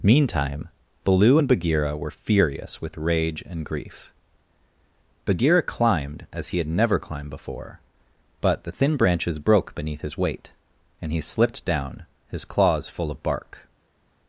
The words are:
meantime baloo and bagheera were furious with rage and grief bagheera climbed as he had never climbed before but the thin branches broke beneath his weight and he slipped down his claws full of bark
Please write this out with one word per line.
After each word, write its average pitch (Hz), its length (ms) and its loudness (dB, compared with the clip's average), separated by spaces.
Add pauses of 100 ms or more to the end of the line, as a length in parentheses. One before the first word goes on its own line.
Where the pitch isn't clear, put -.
meantime 85 640 2 (360)
baloo 98 340 4
and 151 100 2
bagheera 80 520 0
were 78 120 -6
furious 87 720 -2
with 80 160 -8
rage 80 460 -2
and 82 240 -8
grief - 480 -10 (1120)
bagheera 131 360 4
climbed 76 720 0
as 82 180 -6
he 87 80 -2
had 80 100 0
never 98 300 2
climbed 73 320 -8
before - 520 -12 (580)
but 92 240 0
the 85 80 -6
thin 143 240 0
branches 87 440 2
broke 104 360 2
beneath 76 260 -6
his 76 160 -8
weight - 360 -4 (480)
and 80 100 -4
he 82 80 0
slipped - 460 -2
down 73 400 -4 (240)
his 85 160 -6
claws 82 440 2
full 78 220 -4
of 69 100 -10
bark - 480 -6 (600)